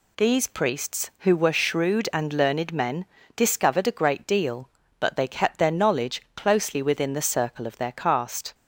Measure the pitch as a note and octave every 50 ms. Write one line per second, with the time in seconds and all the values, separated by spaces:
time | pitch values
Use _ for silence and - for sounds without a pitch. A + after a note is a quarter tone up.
0 | _ _ _ - G#3+ A3+ B3 C4 - - _ - D#3+ B2+ B2+ D3 - - - -
1 | - - _ _ - F#3+ F3+ D#3+ E3 D#3+ D#3 - - - - E3 E3 F3+ G3+ A3+
2 | A3 - - D#3+ D#3 D3+ D3 D3 C#3+ C#3 C#3 D#3 E3+ E3 E3+ D3 B2 A#2+ C3 E3
3 | F#3 _ _ _ - _ _ - A#3+ - - - - C#3+ C3+ F3 F#3+ A#3+ A#3 -
4 | D#3+ D3 C#3 - - - G3+ G3+ E3+ B2+ A#2+ A#2+ C3 _ _ _ _ _ _ _
5 | - - - - C3+ C3 - - - - - - E3+ D#3 D#3+ E3+ G3+ G#3+ F#3+ C3
6 | A#2+ B2+ - - _ _ _ - - G#3 G#3 G#3+ - - - C#3+ C3+ C#3+ D3 -
7 | C#3+ C3+ C#3 D3 D3 - - C#3+ A#2+ A#2+ _ - A#2 A2+ - - B2 B2 - -
8 | - F3 D3+ B2 A#2+ - - - - - - _ _